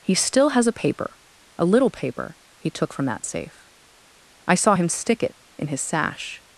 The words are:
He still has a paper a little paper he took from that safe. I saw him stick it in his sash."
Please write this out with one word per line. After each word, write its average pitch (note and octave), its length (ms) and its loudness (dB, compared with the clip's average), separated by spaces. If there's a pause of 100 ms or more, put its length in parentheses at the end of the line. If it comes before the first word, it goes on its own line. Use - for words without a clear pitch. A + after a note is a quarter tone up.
He F#3 140 0
still C#4 340 2
has B3 160 2
a A3+ 80 2
paper - 440 -4 (420)
a E3+ 60 2
little A3 260 4
paper - 460 -8 (200)
he - 140 -6
took - 200 -4
from C#3 140 -4
that A#2 180 -4
safe. - 460 -10 (760)
I F3+ 80 6
saw G#3 180 4
him F#3 160 2
stick - 340 -2
it - 140 -4 (220)
in D#3 100 -4
his D3 140 -6
sash." - 600 -4 (160)